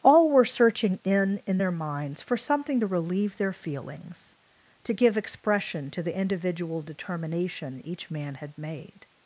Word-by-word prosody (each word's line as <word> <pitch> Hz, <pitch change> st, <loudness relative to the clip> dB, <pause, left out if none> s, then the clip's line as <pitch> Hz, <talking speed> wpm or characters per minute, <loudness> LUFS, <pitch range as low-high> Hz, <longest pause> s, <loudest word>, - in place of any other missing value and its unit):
All 315 Hz, +4 st, +10 dB
were 260 Hz, -4 st, +8 dB
searching 225 Hz, -5 st, +3 dB
in 195 Hz, +1 st, +2 dB
in 190 Hz, -1 st, +1 dB
their 190 Hz, -2 st, +1 dB
minds 145 Hz, -3 st, -5 dB
for 245 Hz, -, -1 dB
something 285 Hz, +1 st, +1 dB
to 220 Hz, -3 st, +2 dB
relieve 185 Hz, +2 st, -1 dB
their 195 Hz, -2 st, 0 dB
feelings, 165 Hz, +2 st, -10 dB, 0.5 s
to 235 Hz, -, -1 dB
give 230 Hz, 0 st, +4 dB
expression 200 Hz, -8 st, -1 dB
to 175 Hz, -, -5 dB
the 170 Hz, +1 st, -4 dB
individual 175 Hz, -4 st, -2 dB
determination 165 Hz, -3 st, -5 dB
each 170 Hz, +2 st, -8 dB
man 145 Hz, -3 st, -6 dB
had 150 Hz, +1 st, -12 dB
made. 155 Hz, -1 st, -10 dB
180 Hz, 155 wpm, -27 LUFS, 160-210 Hz, 0.5 s, All